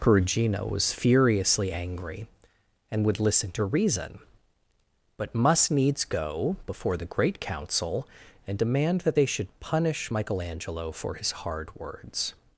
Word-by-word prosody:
Perugino 105 0 +3
was 100 -2 +2
furiously 110 -6 +4
angry 85 -1 -7 0.6
and 110 0 -1
would 105 -2 +1
listen 105 -2 +3
to 105 +4 -1
reason, 95 - 0 1.0
but - - -7
must 145 +8 +6
needs 140 -1 +2
go 75 -1 -3
before 90 - -3
the 85 -1 -7
great - - 0
Council - - -3 0.4
and 100 +1 -4
demand 145 - +1
that 160 -2 0
they 145 -2 +6
should 105 -6 -4
punish 160 -5 -1
Michelangelo 85 -6 -5
for - - -7
his - - -1
hard 80 -1 -8
words. - - -5
105 Hz, 135 wpm, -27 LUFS, 90-130 Hz, 1.0 s, must